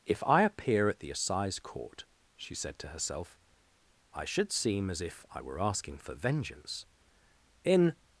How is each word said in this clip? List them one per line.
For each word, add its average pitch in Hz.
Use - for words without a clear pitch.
If -
I 151
appear 107
at -
the 71
assize 95
court," -
she -
said -
to -
herself," 78
I 76
should 202
seem 101
as 85
if -
I 65
were 65
asking 101
for -
vengeance." -
In 175